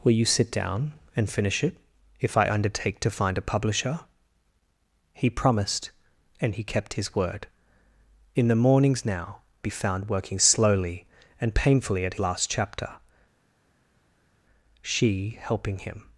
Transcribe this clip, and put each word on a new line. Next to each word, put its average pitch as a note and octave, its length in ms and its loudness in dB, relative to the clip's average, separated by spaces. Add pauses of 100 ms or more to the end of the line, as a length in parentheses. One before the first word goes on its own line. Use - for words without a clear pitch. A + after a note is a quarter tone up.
"Will A#2+ 100 6
you A2+ 120 4
sit - 260 2
down G#2 420 -4 (220)
and G#2+ 140 2
finish G2+ 340 -2
it, D#3 140 -2 (420)
if - 160 -2
I G#2+ 140 4
undertake G#2 520 -2
to A2 100 0
find F#2+ 260 0
a G2 100 -6
publisher?" A2 520 -2 (1120)
He - 160 0
promised, - 640 0 (480)
and A2 160 -2
he A2 80 -8
kept - 320 -6
his - 180 -6
word. F2+ 320 -2 (880)
In B2 140 2
the A#2 80 4
mornings C3+ 500 4
now F#2 360 -6 (220)
be - 180 -6
found G2 280 -2
working F#2+ 300 -4
slowly F#2+ 680 2 (340)
and A2+ 120 0
painfully A2 520 2
at F#2 140 -4
last F2+ 320 -2
chapter, - 440 -4 (1900)
she G#2 580 -2
helping G#2 380 -4
him. G2+ 320 -14 (100)